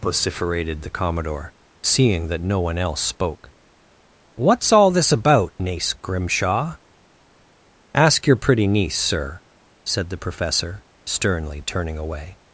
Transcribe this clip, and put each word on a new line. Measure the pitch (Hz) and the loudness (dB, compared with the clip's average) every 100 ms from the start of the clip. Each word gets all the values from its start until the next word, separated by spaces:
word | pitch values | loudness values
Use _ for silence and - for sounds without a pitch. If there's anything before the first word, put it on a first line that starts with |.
vociferated | 92 - 92 - 87 85 80 76 | -2 -2 -2 -2 -2 -2 -2 -6
the | 73 | -8
commodore, | - 90 82 80 76 - _ _ _ | -4 -2 -2 -4 -6 -10 _ _ _
seeing | - - 127 90 82 | -2 2 4 2 -2
that | 85 | -4
no | 90 98 | 0 0
one | 87 85 | 0 0
else | 90 76 | -2 -2
spoke; | - - 90 73 - _ _ _ _ _ _ _ _ | -6 -2 -4 -4 -18 _ _ _ _ _ _ _ _
"what's | - 143 240 - | 0 2 2 4
all | 214 196 | 6 6
this | 180 147 | 4 2
about, | 139 147 139 87 - | 2 4 4 2 -2
Nace | 92 85 - | -4 -4 -6
Grimshaw?" | - - 92 90 - 92 107 156 156 _ _ _ _ _ _ _ _ _ _ _ | -6 -4 -4 -2 0 0 0 -2 -8 _ _ _ _ _ _ _ _ _ _ _
"Ask | 139 156 - | 2 2 4
your | - 131 | 4 4
pretty | - 117 | 4 4
niece, | 101 104 87 - | 4 2 2 -2
sir!" | - 78 69 85 _ _ _ _ | -2 -2 -4 -10 _ _ _ _
said | - - 87 | -6 -4 -4
the | 92 | -6
professor, | 90 - 82 - 85 101 _ _ | -8 -4 -2 -2 -4 -10 _ _
sternly, | - - 107 85 78 73 | -8 -2 0 0 -4 -8
turning | - 92 82 78 | -6 -4 -4 -6
away. | 78 76 80 - _ | -6 -8 -12 -18 _